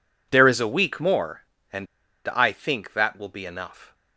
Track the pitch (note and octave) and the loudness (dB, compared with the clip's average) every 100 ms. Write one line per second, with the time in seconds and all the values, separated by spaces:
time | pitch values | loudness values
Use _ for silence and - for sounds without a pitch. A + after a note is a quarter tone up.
0 | _ _ _ C3 C3 A#2 A2+ C#3+ F#3 - | _ _ _ 6 6 6 -2 -2 -4 -2
1 | E3 D#3+ D#2+ D#2 _ _ _ G2 G2 _ | -2 0 -2 -10 _ _ _ -12 -12 _
2 | _ _ - - A#2+ - - B2+ F#2 G#2+ | _ _ -8 0 0 0 -6 -6 -6 -2
3 | G#2+ F#2+ G2+ G2 F#2 F2+ F2 - - _ | -2 -4 -14 -12 -12 -10 -12 -16 -20 _
4 | _ | _